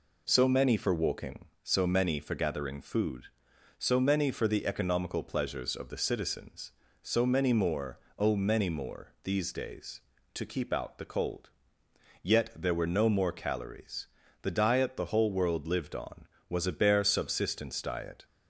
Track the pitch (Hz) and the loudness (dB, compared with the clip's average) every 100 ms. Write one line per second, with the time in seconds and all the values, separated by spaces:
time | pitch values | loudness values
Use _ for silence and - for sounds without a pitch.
0 | _ _ - - 127 131 135 110 101 85 | _ _ 0 2 4 4 4 2 2 2
1 | 80 69 67 - - _ - - 90 92 | 2 0 -8 -10 -18 _ -2 0 2 2
2 | 90 76 - 76 78 73 71 69 - 113 | 2 0 -4 -2 -2 -2 -6 -8 -4 -2
3 | 90 64 - _ _ _ - _ - 127 | -2 -4 -14 _ _ _ -20 _ 0 2
4 | 131 151 143 120 110 104 - - 92 90 | 4 2 2 2 2 2 0 -2 0 0
5 | 90 85 - 76 71 69 60 62 65 69 | 0 -4 -2 -4 -2 -4 -6 -6 -8 -6
6 | - 117 98 - - - - _ _ _ | -4 -2 -4 -6 -12 -18 -20 _ _ _
7 | - 120 123 127 135 117 92 76 67 60 | -4 0 2 2 4 4 4 0 -4 -10
8 | _ - 107 104 98 110 95 78 64 50 | _ 0 2 4 2 2 2 -2 -4 -8
9 | - _ - 98 85 73 58 55 - - | -14 _ -2 -2 -2 -6 -8 -10 -14 -16
10 | _ _ _ - 107 135 123 71 60 - | _ _ _ -10 -6 -4 -2 -2 -2 -10
11 | 80 104 80 50 - _ _ _ _ _ | -4 -2 -2 -4 -18 _ _ _ _ _
12 | _ - - 110 - 80 87 85 85 92 | _ -10 4 4 4 -2 0 2 2 2
13 | 113 101 90 - 76 64 60 52 - - | 2 4 0 -2 -4 -4 -6 -12 -12 -14
14 | - _ _ _ 98 90 107 127 131 - | -14 _ _ _ -4 0 2 2 0 -2
15 | 87 107 110 95 87 82 76 90 76 64 | 0 2 2 2 2 0 0 -2 0 -8
16 | 57 - - _ _ 90 87 82 104 104 | -8 -14 -20 _ _ -2 -2 2 4 6
17 | 101 - 80 - 101 - 69 - 67 58 | 4 0 -2 -2 -2 -4 -8 -6 -6 -6
18 | 50 50 - _ | -8 -14 -20 _